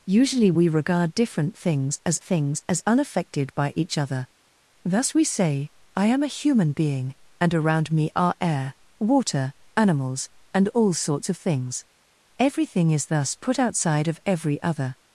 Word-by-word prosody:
Usually 230 0 +4
we 170 +1 +4
regard 170 +1 +1
different 190 -8 -1
things 140 -5 -1
as 170 -3 +1
things 150 -5 -1
as 180 -3 0
unaffected 185 - 0
by 145 -1 -1
each 160 +1 -2
other. 135 -3 -3 0.6
Thus 225 +10 +1
we 315 0 +5
say: 150 - 0 0.3
I 195 +2 +3
am 260 +5 +3
a - - +1
human 245 - +2
being, 135 -3 -2 0.3
and 170 -1 +3
around 160 -1 +1
me 155 -1 +1
are 175 - +2
air, 135 -6 -2 0.2
water, 210 - +1 0.2
animals, 135 -11 +1 0.2
and 195 +1 +3
all 220 -4 +3
sorts 155 0 -2
of 190 - -1
things. 130 -9 -3 0.5
Everything 245 - +2
is 150 -3 +1
thus 150 -5 0
put 255 +1 -3
outside 165 - +1
of 165 - -3
every 155 -6 -1
other. 135 -6 -3
165 Hz, 160 wpm, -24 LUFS, 145-205 Hz, 0.6 s, we